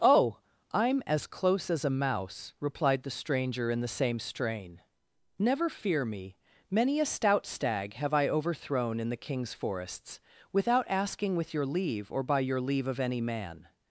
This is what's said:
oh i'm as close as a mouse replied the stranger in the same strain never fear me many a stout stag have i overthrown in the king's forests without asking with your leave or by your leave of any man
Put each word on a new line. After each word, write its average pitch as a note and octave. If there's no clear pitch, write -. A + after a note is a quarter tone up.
oh G3+
i'm B3
as D3+
close -
as D#3+
a C#3+
mouse C3
replied C#3
the C3+
stranger B2+
in A#2
the A#2+
same A#2+
strain G#2+
never C4+
fear D#3
me G2
many B3+
a D4+
stout G#3
stag G#2
have C#3
i C#3+
overthrown C3
in A2+
the A#2+
king's B2+
forests -
without A#3
asking G3
with E3+
your C#3+
leave C#3
or C3+
by C3+
your C3
leave C3+
of C3
any B2
man G2